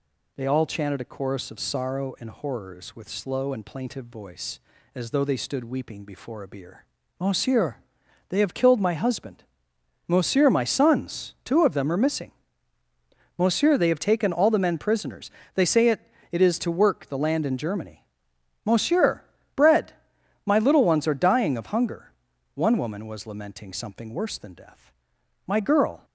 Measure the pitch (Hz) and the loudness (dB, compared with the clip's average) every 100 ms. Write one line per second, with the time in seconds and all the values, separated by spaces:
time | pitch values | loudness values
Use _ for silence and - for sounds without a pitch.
0 | _ _ _ - 135 147 160 - 147 139 | _ _ _ -6 0 0 0 -2 -2 -4
1 | 127 - 135 135 - - - 131 127 135 | -6 -6 -4 -4 -6 -10 -6 -4 -4 -4
2 | 135 - 113 98 147 120 95 90 - - | -6 -8 -12 -8 -6 -6 -8 -14 -16 -16
3 | 107 - 135 131 135 127 - 135 127 139 | -14 -12 -6 -4 -4 -6 -10 -10 -8 -10
4 | 120 117 98 90 - - _ _ _ 131 | -12 -14 -14 -12 -12 -12 _ _ _ -10
5 | 117 147 139 131 - 135 117 131 123 101 | -4 -2 0 -2 -2 -6 -6 -8 -8 -14
6 | 101 95 - 110 98 104 90 - _ _ | -14 -16 -14 -12 -12 -14 -16 -20 _ _
7 | _ _ 185 190 - 262 160 - _ _ | _ _ -2 0 0 2 0 -4 _ _
8 | _ _ _ 190 202 - 254 247 185 156 | _ _ _ -2 -2 4 4 4 2 0
9 | 226 233 104 90 _ _ _ _ _ _ | -2 -2 -8 -18 _ _ _ _ _ _
10 | - 180 170 262 285 156 120 - 294 254 | 0 2 2 4 4 4 0 4 4 4
11 | 87 - - _ - 294 302 143 139 175 | -2 -12 -14 _ 0 4 4 2 0 2
12 | 269 - 113 _ _ _ _ _ _ _ | 0 -2 -12 _ _ _ _ _ _ _
13 | _ _ _ - 180 - 294 269 170 156 | _ _ _ 0 0 4 4 4 2 2
14 | - 220 208 - 202 214 180 170 - 220 | 0 2 0 2 2 2 0 0 0 -2
15 | 143 90 - - - - 180 233 233 214 | -2 -10 -18 -20 -8 0 2 4 4 2
16 | _ _ _ 175 180 170 175 170 208 - | _ _ _ 2 2 4 -4 2 2 2
17 | - 135 151 160 143 131 151 196 92 78 | -8 -2 0 0 -2 -2 -4 -4 -8 -16
18 | _ _ _ _ _ _ 208 226 - 349 | _ _ _ _ _ _ 0 0 2 4
19 | 302 - _ _ _ - 302 254 - _ | 2 0 _ _ _ 4 6 6 0 _
20 | _ _ _ _ - 208 220 311 196 156 | _ _ _ _ 0 2 4 4 4 2
21 | 160 139 175 247 196 120 110 233 240 107 | 0 2 2 4 0 -2 -2 -2 -2 -4
22 | - _ _ _ _ - 180 226 117 104 | -16 _ _ _ _ -2 0 2 -2 -6
23 | 110 107 110 104 101 - 98 90 107 - | -10 -10 -10 -10 -10 -12 -14 -10 -10 -10
24 | 113 127 214 - - 90 95 - _ _ | -10 -8 -8 -8 -14 -18 -20 -20 _ _
25 | _ _ _ _ - 208 202 302 143 82 | _ _ _ _ -4 -2 2 2 2 -2
26 | _ | _